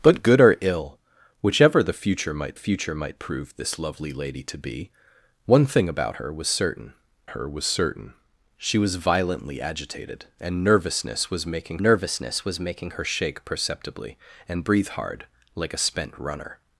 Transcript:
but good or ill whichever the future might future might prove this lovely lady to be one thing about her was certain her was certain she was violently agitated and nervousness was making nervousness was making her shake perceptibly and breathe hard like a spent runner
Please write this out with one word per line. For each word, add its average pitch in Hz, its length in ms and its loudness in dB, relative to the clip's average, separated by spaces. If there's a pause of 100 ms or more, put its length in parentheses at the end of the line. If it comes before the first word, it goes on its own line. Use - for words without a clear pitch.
but - 200 8
good 123 180 8
or 117 200 10
ill 87 360 -2 (440)
whichever 147 420 6
the - 100 0
future 90 400 -2
might 73 260 -8
future 95 400 -2
might 76 260 -8
prove 69 380 -8
this - 220 -6
lovely 76 340 -6
lady 67 300 -8
to - 160 -10
be 67 320 -10 (560)
one 139 180 8
thing 110 240 2
about 71 280 -2
her 67 180 -8
was 80 160 -6
certain - 460 -4 (360)
her 65 200 -8
was 73 180 -6
certain 64 500 -4 (440)
she - 180 -2
was 101 200 2
violently 85 680 0
agitated 71 640 -10 (120)
and 90 240 -4
nervousness 90 680 2
was 85 160 -6
making 82 340 -8
nervousness 95 640 0
was 87 160 -6
making 90 300 -8
her - 160 -8
shake - 400 -4
perceptibly - 720 -8 (320)
and 87 160 -4
breathe 104 240 4
hard - 380 -8 (280)
like 87 180 -6
a - 40 -8
spent - 420 -4
runner 73 400 -10 (220)